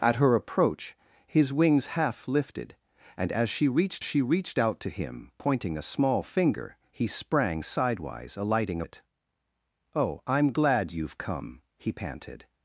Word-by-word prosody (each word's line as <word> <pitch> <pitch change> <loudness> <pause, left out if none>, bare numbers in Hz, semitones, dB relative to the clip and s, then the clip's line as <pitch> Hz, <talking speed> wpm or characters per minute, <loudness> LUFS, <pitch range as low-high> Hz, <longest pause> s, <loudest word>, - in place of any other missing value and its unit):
At 120 0 +5
her 135 0 +6
approach, 115 - +1 0.3
his 145 -3 +4
wings 150 -3 +5
half 160 -2 -2
lifted. 130 - -2 0.4
And - - -2
as 115 0 +1
she 145 - +2
reached 170 +8 +1
she 145 - +1
reached 165 +8 0
out 110 -2 +2
to - - -4
him, - - -8
pointing 120 - -1
a 75 - -7
small 135 -1 +2
finger, 185 -4 0
he - - -2
sprang 80 0 0
sidewise, 115 -1 -3
alighting 100 -4 0
it. - - -10 0.9
"Oh, - - 0
I'm 140 +1 +3
glad 140 -3 +3
you've 80 -4 -6
come!" 60 - -7 0.2
he - - -3
panted. - - -10
130 Hz, 150 wpm, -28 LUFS, 100-145 Hz, 0.9 s, her